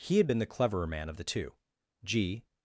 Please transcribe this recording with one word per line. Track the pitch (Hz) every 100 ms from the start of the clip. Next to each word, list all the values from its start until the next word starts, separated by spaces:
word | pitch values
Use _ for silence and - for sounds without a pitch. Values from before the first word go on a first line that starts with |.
He | - 196
had |
been | 165 113
the |
cleverer | 107 - 123 98 82
man | 78 78
of | 90
the |
two; | - 113 71 _ _ _ _ _
G. | 95 110 92 110 _ _